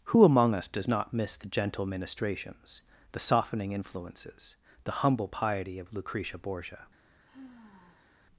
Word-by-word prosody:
Who 230 -2 +9
among 120 - +9
us 90 -4 -1
does 100 -2 -3
not 115 -2 0
miss 110 -4 0
the 105 - -14
gentle 100 0 -2
ministrations, 95 -2 -3 0.3
the - - -7
softening 100 -3 +2
influences, 95 -3 -7 0.3
the - - -4
humble 125 -8 +3
piety 95 -2 -3
of 90 +3 -15
Lucretia 95 -2 -6
Borgia? 90 -1 -9
100 Hz, 130 wpm, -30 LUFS, 95-110 Hz, 0.3 s, Who